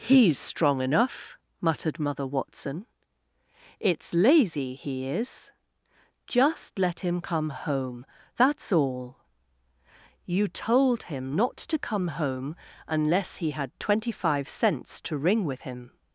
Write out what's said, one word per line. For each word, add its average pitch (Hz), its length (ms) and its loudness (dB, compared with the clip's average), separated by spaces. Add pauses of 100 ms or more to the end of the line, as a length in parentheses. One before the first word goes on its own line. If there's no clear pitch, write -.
"He's 240 360 6
strong 143 420 0
enough," 151 560 0 (240)
muttered 165 400 0
Mother 143 260 -2
Watson. 139 600 -6 (920)
"It's - 340 -2
lazy 175 600 4
he 131 320 -4
is. 175 460 -6 (760)
Just - 520 0
let 180 220 0
him 175 200 0
come 156 300 -2
home, 131 560 -4 (320)
that's 277 340 2
all!" 131 460 0 (1040)
"You 190 240 0
told 247 560 2
him 135 320 -4
not 202 220 0
to - 240 -2
come 190 280 -2
home 139 460 -4 (320)
unless 156 520 0
he 160 120 -2
had 135 300 -6
twenty 214 320 0
five 147 360 -2
cents - 540 -2
to 151 160 -4
ring 190 260 2
with 135 200 -4
him." 123 360 -12 (160)